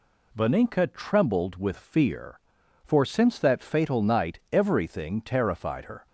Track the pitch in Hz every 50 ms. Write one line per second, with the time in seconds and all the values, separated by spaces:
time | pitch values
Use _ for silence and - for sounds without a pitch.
0 | _ _ _ _ _ _ _ 107 110 113 143 214 247 233 - 185 180 - _ -
1 | - - - 208 190 123 101 87 87 95 85 87 98 98 87 - - _ - 160
2 | 147 107 69 58 62 - - _ _ _ _ _ _ _ _ _ _ - 156 147
3 | 135 - - - 240 240 - - - 143 123 - - - - 151 160 147 135 117
4 | 104 104 117 110 87 85 85 - _ _ - 180 208 202 175 110 85 87 - 95
5 | 78 78 98 110 - - 123 131 120 101 85 - - 78 67 65 - - 110 120
6 | _ _